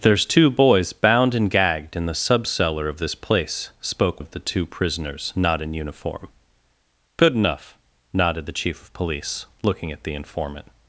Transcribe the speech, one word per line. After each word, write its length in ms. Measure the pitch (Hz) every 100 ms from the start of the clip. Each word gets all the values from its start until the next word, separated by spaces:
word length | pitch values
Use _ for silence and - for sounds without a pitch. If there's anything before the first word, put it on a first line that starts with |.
"There's 240 | 214 208
two 240 | - - 156
boys 440 | 123 135 98 87
bound 420 | - 107 120 127
and 160 | 120 101
gagged 460 | 98 92 80 78 90
in 100 | 85
the 80 |
sub 340 | 82 - 123 110
cellar 400 | - 85 78 76
of 120 | 78
this 160 | 82 -
place," 560 | - 104 78 - - _
spoke 400 | - - 95 -
of 140 | 76
the 80 | 82
two 260 | - 95 82
prisoners 680 | - 90 82 76 71 - 92
not 260 | 87 80
in 120 | 78
uniform. 540 | 78 73 - - 78 - _ _ _ _ _ _ _ _ -
"Good 180 | 165
enough," 440 | 120 101 71 - _ _ _ _
nodded 340 | 95 87 82 78
the 60 |
chief 300 | 78 90 78
of 100 | -
police, 540 | - 87 73 - - - _
looking 260 | 107 90 80
at 140 | 71
the 100 | -
informant. 560 | 76 78 - 76 71 - _